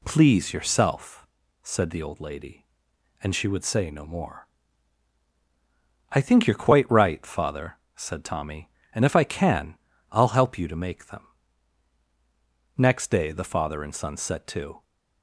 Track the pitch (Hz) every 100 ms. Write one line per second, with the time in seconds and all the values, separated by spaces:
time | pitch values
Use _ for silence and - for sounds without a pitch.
0 | - 151 151 95 - - - - 95 -
1 | - - _ _ _ _ - - 85 85
2 | 76 73 78 71 73 - _ _ _ _
3 | _ _ 98 - 101 98 - 113 85 76
4 | 76 85 82 - _ _ _ _ _ _
5 | _ _ _ _ _ _ _ _ _ _
6 | _ 139 - 240 - 104 - 143 - 113
7 | 98 76 - - 76 73 80 - _ -
8 | - 78 - 80 73 76 85 _ _ 110
9 | 135 170 147 - 190 85 76 - _ _
10 | _ 107 120 120 131 - 82 82 90 85
11 | - - _ _ _ _ _ _ _ _
12 | _ _ _ _ _ _ _ - 127 123
13 | - 104 78 78 95 - 76 76 73 -
14 | 78 73 - 80 - - 73 78 _ _
15 | _ _